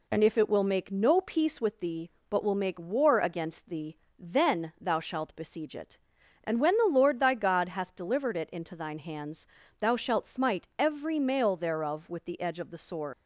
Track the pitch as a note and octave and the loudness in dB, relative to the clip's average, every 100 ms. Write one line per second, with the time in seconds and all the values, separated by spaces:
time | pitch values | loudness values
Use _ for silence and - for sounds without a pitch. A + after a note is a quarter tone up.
0 | _ G#3+ G#3+ A3+ G#3+ G#3 G3 F#3+ - G3 | _ 4 4 4 2 4 4 0 -2 0
1 | A3 F4+ - D#4+ D#4 - G#3+ - F3 E3 | 4 4 2 0 0 0 -4 -2 -6 -6
2 | E3 _ _ G#3 G#3 G3 F#3+ F3 E3+ A3 | -10 _ _ 0 0 0 -2 -4 -4 2
3 | D4+ A#3 E3+ E3+ D#3+ - - D#3+ D#3 - | 4 4 2 -2 -6 -8 -10 -8 -8 -12
4 | _ _ E3+ G#3+ E4 F3+ D#3+ _ F3 D#3+ | _ _ -4 2 2 0 -4 _ -2 -2
5 | - D#3+ D#3 - D#3+ E3 D3+ F#2+ - - | -2 -6 -6 -8 -10 -8 -10 -10 -14 -18
6 | _ _ _ _ - A#3 D4+ G#4+ A4 C4+ | _ _ _ _ -4 2 4 4 4 6
7 | C#4 A#3+ C4 B3+ G3+ F3+ F3+ F3+ F3+ - | 4 4 2 2 2 2 0 -4 -6 -8
8 | F3 C4+ C4+ E3+ D#3 E3+ E3 E3 D#3 D3+ | -4 -2 -2 -4 -6 -8 -10 -8 -8 -8
9 | D#3 D3+ D3 D#3+ - - - _ G#3+ A#3+ | -8 -8 -8 -10 -16 -20 -20 _ 0 0
10 | - A3 - - B3+ F#3+ - - D4+ D4+ | 0 -2 -2 -2 0 -2 -6 -2 -2 0
11 | D4+ D#4 C4 C4+ A3+ F3+ E3 D#3 D3+ D#3 | -4 0 0 2 2 0 -2 -2 -2 -4
12 | E3 E3+ - E3+ F3 E3 D#3 E3 - E3+ | -6 -8 -8 -4 -4 -4 -10 -10 -8 -6
13 | D3 B2 | -6 -8